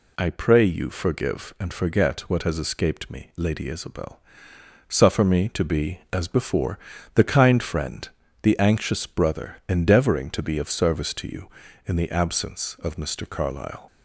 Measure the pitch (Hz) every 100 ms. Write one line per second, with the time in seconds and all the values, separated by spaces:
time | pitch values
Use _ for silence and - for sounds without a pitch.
0 | _ - 90 - - 117 104 82 71 -
1 | 92 76 65 - - - 92 - 90 101
2 | 78 - - 87 87 78 76 - 85 76
3 | - - - - 85 76 69 80 - -
4 | - - _ - - - - - _ -
5 | 98 - 98 90 98 - 80 78 78 87
6 | _ 92 87 127 - 85 65 - - -
7 | - - - 139 127 123 - 82 67 -
8 | - _ _ _ 107 107 101 110 - 104
9 | - - 80 78 - - - 90 85 107
10 | 139 76 67 - 82 76 71 - 85 78
11 | 76 - - - - - - - - 85
12 | 85 87 85 - - - - - 80 76
13 | 76 - - - 71 69 50 50 - _